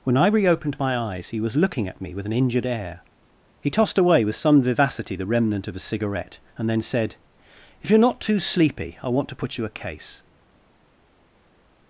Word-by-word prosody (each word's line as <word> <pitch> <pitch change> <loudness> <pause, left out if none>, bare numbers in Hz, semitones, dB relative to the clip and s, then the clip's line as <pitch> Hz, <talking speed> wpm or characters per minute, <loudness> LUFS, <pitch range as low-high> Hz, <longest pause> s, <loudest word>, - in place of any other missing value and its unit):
When 130 -1 +2
I 155 - +6
reopened 175 -9 +2
my 130 -2 0
eyes 95 -7 -6
he 115 - -5
was 115 +2 -3
looking 150 - +1
at 95 - -12
me 90 -1 -9
with 100 +1 -7
an 105 - -4
injured 125 0 +1
air. 100 -8 -5 0.6
He 145 - -2
tossed 215 +3 +2
away 175 - +5
with 105 +1 -2
some 150 +1 +5
vivacity 125 -5 0
the 95 0 -6
remnant 110 -3 0
of - - -8
a 95 - -5
cigarette 105 -2 -5 0.2
and 115 - -3
then 110 0 +1
said: 110 -1 -1 0.6
"If - - -4
you're 220 - +8
not 245 +2 +4
too 215 -2 +1
sleepy 155 - +1
I 130 - -4
want 130 +3 0
to - - -10
put 135 -4 -6
you 115 - -2
a - - -7
case." - - -9
120 Hz, 200 wpm, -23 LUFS, 105-150 Hz, 0.6 s, you're